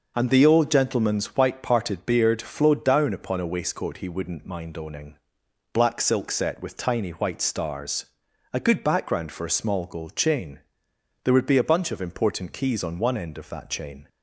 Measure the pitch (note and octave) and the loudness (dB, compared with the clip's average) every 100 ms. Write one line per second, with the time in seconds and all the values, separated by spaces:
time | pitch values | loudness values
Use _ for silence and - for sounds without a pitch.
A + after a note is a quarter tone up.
0 | _ A#2+ B2 C3 D3+ D#3+ D3 C#3 C3 B2+ | _ -2 4 6 8 6 6 2 2 2
1 | A2 G#2 - - C3 - - A#2+ - F#2+ | 2 0 -2 2 2 0 0 0 2 -6
2 | - A#2+ A2+ A2+ - - D3+ D3 - C#3 | 0 4 4 2 -6 2 2 4 2 2
3 | C#3+ F#2+ - F#2 E2+ F2+ E2+ - F2 - | 2 -4 -4 -4 -2 -4 -4 -6 -8 -6
4 | F#2 F2 F2+ E2+ - F2 E2 D#2+ D#2 D2+ | -6 -6 -6 -8 -8 -10 -8 -10 -10 -10
5 | D2 - _ _ _ _ _ A2+ A#2 A#2+ | -14 -20 _ _ _ _ _ 2 2 2
6 | - G#2+ - - F2 - - - - A#2+ | 0 0 -2 -2 -2 -4 -10 -4 -2 -2
7 | F#2+ E2+ G2+ F2 - - D#2+ C#2+ C#2+ - | -4 -4 -4 -2 -4 -2 -4 -6 -6 -8
8 | - _ _ _ _ B2+ A#3 G3 D3+ F3+ | -8 _ _ _ _ -2 0 2 2 0
9 | - F#2 D#2+ - E2 - G#2+ G2 F2 E2 | 0 -2 -2 -8 -4 -2 -2 -2 -4 -8
10 | E2 - D#3+ C#3 E2 C#2+ _ _ _ _ | -8 -2 0 0 -4 -14 _ _ _ _
11 | _ _ - B2+ C3 C3+ A#2+ E3+ F3+ G2 | _ _ 4 4 6 2 4 2 0 -4
12 | F2 - A2 - F2+ - C3+ A2+ E2+ E2+ | -6 0 0 0 -10 -4 -2 -2 -4 -2
13 | A#2 B2 E2+ D#2 - D#2+ - - D2+ C#2+ | -2 -2 -6 -10 -10 -12 -8 -8 -8 -12
14 | D2 _ | -18 _